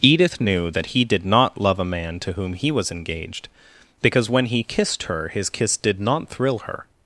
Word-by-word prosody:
Edith 160 +4 +6
knew 90 -6 +1
that - - -2
he 125 -1 +2
did 100 -6 0
not 115 +3 +4
love 95 -1 +2
a 90 - -1
man 85 -1 -5
to 95 - -5
whom 95 -1 -5
he 140 +12 -1
was 150 - -1
engaged, 80 -1 -8 0.5
because 120 -3 +3
when 130 0 +3
he 120 0 0
kissed 210 - -1
her 80 0 -4
his 100 0 -3
kiss 110 -2 +1
did 105 -4 0
not 120 +10 -1
thrill 130 -2 -1
her. - - -11
105 Hz, 215 wpm, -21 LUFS, 90-125 Hz, 0.5 s, Edith